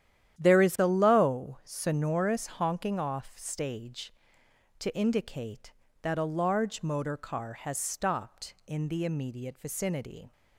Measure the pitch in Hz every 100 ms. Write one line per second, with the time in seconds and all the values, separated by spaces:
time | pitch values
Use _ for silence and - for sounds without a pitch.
0 | _ _ _ - 165 185 190 - 180 190
1 | 208 226 156 127 127 135 - - 170 151
2 | 151 165 190 226 - - 165 175 208 196
3 | 147 135 - - - - 143 113 120 123
4 | - _ _ _ _ _ _ _ - -
5 | 214 226 - 147 113 104 - _ _ _
6 | 160 160 156 156 175 202 220 - 160 147
7 | 147 143 - 131 117 113 151 135 - -
8 | 196 147 98 _ - - - 151 151 165
9 | 170 156 131 123 127 131 147 - 190 160
10 | 117 113 - _ _